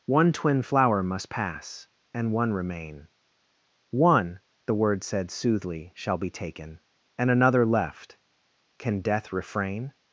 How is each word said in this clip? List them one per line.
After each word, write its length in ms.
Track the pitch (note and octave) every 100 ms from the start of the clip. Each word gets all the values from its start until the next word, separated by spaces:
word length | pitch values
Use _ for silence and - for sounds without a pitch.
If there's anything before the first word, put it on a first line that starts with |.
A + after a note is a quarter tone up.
| -
One 260 | C#3 E3+
twin 300 | D3+ D3+ C3+
flower 400 | B2 C#3 B2+ G#2
must 260 | F#2 F#2+ -
pass, 580 | - G2 D2 - - - _ _
and 220 | A#2+ A2+
one 200 | A2 A#2
remain: 540 | G2 F2+ E2+ D#2+ D2 D#2+ _ _ _ _ _ _ _ _
One, 480 | B2 F3 C#3+ F2 F#2 _ _
the 80 | -
word 300 | G#2+ G#2+ G2
said 260 | - G2+ F2+
soothly, 640 | - B2 A2 F#2 E2 E2+
shall 240 | - - F2+
be 140 | F#2
taken, 480 | - E2+ D#2+ D#2+ D#2+ _ _ _ -
And 120 | B2
another 360 | B2 B2+ B2
left: 520 | A2+ A2 D#2+ - - - _ _ _ _ _ _
can 240 | A#2+ G2+
death 320 | F#2 G#2+ -
refrain? 600 | F#2 - G#2+ G2 G2+ C3+ _ _